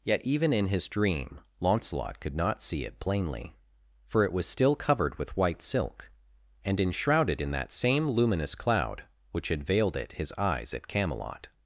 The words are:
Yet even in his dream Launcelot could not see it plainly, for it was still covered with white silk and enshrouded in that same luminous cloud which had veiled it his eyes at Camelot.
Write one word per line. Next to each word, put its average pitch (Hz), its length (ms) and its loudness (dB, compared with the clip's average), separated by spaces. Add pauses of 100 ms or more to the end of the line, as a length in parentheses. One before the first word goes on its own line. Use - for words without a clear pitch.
Yet 110 200 2
even 147 300 2
in 104 140 2
his 92 200 0
dream 85 520 0 (200)
Launcelot 87 600 0
could 71 160 -6
not 85 260 0
see - 240 -4
it 57 140 -12
plainly, 85 560 -2 (520)
for 107 160 4
it 95 100 2
was 90 140 0
still 139 280 4
covered 107 440 0
with - 180 -4
white 92 240 0
silk - 500 -4 (520)
and 98 160 0
enshrouded 98 600 2
in 71 120 -2
that 69 200 -4
same 135 380 0
luminous 110 460 2
cloud 78 480 0 (280)
which 85 160 -2
had 76 160 -2
veiled 95 320 2
it - 180 -6
his 78 240 -6
eyes 80 360 -2
at - 140 -8
Camelot. 76 600 -4 (180)